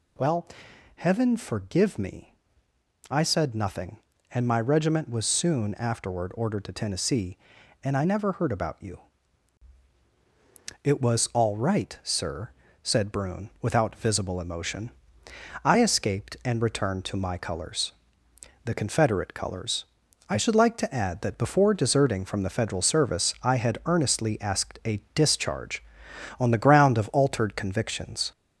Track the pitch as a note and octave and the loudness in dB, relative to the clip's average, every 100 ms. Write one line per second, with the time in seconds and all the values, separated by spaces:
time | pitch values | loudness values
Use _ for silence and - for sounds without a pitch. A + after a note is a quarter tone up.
0 | _ - C3+ E3+ - - - - - - | _ -2 0 0 -6 -20 -20 -20 -20 -2
1 | E3 G3 B3 A#3 - A2 F#2+ D#3+ G#3 - | 0 2 2 0 -2 -6 0 2 2 0
2 | F#2+ - - _ _ _ _ _ _ _ | -6 -8 -20 _ _ _ _ _ _ _
3 | - C#3 D#3+ F3 D3+ A2 G2+ - F#2 - | -2 0 2 2 0 0 -2 -2 -10 -12
4 | _ _ _ B2 A#2+ A#2 A#2 D#3 D#3 D#3+ | _ _ _ -2 2 2 4 2 4 0
5 | D#3 A#2 - - F3 C#3+ G#2 - A#2 A2+ | -2 -4 -2 0 0 0 -2 -2 -4 -4
6 | G2 F2+ F#2 - A2+ G#2 G2 F#2 A2 F#2 | -4 -4 -6 -4 -2 -2 -6 -6 -4 -4
7 | - B2+ F#2 - _ - - _ C3+ C#3 | -2 -2 -2 -10 _ -20 -20 _ -2 0
8 | E3 G#3+ G#3 F3+ E3 F#2 E2 - F#2 D#2+ | 0 0 -2 -2 -2 -2 -4 -6 -14 -16
9 | _ _ _ _ _ _ - - _ _ | _ _ _ _ _ _ -20 -20 _ _
10 | _ _ _ _ _ - - - C#3+ C#3+ | _ _ _ _ _ -20 -20 -4 0 2
11 | A#2+ A#2 - A#2+ A2+ G#2 C3+ G3+ G2+ - | 2 2 0 2 0 2 0 0 -2 -10
12 | - - F2 C#2 A2 _ _ _ - B2 | -6 -4 -4 -6 -12 _ _ _ -2 0
13 | G#2 G#2 F#2+ E2+ G2+ _ A#2+ A#2+ A2 - | 0 -4 -6 -8 -12 _ 0 2 0 -2
14 | A2+ G#2+ F#2+ F2+ F2 E2+ E2+ - A2+ - | -2 0 -2 -6 -6 -8 -8 -8 -10 -14
15 | _ _ - - - - C#3 G3 A3+ - | _ _ -20 -18 -16 -2 2 4 4 2
16 | G#2+ G2 - - - A#2 A2+ - G2+ F#2+ | 0 -4 -8 -8 -4 0 0 0 -2 -2
17 | - G2+ F#2+ F2 - E2 D#2+ - - _ | -4 -4 -4 -4 -6 -6 -6 -6 -6 _
18 | _ _ _ - - _ - A2 G#2+ - | _ _ _ -20 -20 _ -6 -4 -2 2
19 | D3 F#2+ D#2+ - - F#2 - - - _ | 4 2 -2 -6 -8 -8 -6 -6 -8 _
20 | _ _ - G#3 - A3+ A#3 A#3 - C3 | _ _ -4 0 4 4 4 2 -4 -2
21 | F#2+ G2 G#2 - A#2 - G3+ G#3 B2+ C#3 | -2 -2 -6 -2 -2 2 2 2 2 4
22 | C#3+ F#2+ F#2+ G#2 F#2+ - G#2+ F#2 - D#3+ | 4 2 -2 -2 -2 -2 -2 0 0 2
23 | C3+ E2+ - - B2 B2+ A#2 G#2+ - E3+ | 0 0 -2 -2 0 2 0 -2 0 0
24 | C3 - A2 G#2+ G#2 F#2+ - - - G#2 | 2 0 -2 -2 -2 -2 -4 -8 -6 -6
25 | _ - D3 - - C#2 A#1+ - - - | _ 2 2 2 -2 -6 -8 -12 -12 -20
26 | - - - - B2 A#2 C3 D3 C#3 A2+ | -18 -16 -16 0 2 6 8 10 8 4
27 | G2+ C#3 C3+ - G#2+ - F#2+ F#2+ - - | 2 2 2 2 -2 -2 -4 -4 -4 -6
28 | - G#2 - _ _ _ | -8 -6 -6 _ _ _